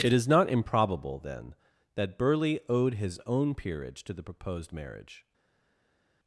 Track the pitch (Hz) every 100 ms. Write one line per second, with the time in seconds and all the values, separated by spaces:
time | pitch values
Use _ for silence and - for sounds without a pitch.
0 | 127 120 117 156 190 123 110 113 107 85
1 | 67 69 71 64 58 - _ _ _ -
2 | 98 92 127 156 156 156 - 120 127 107
3 | 101 85 - 127 147 139 98 78 64 65
4 | - 90 85 92 - 87 78 80 69 52
5 | 50 - _ _ _ _ _ _ _ _
6 | _ _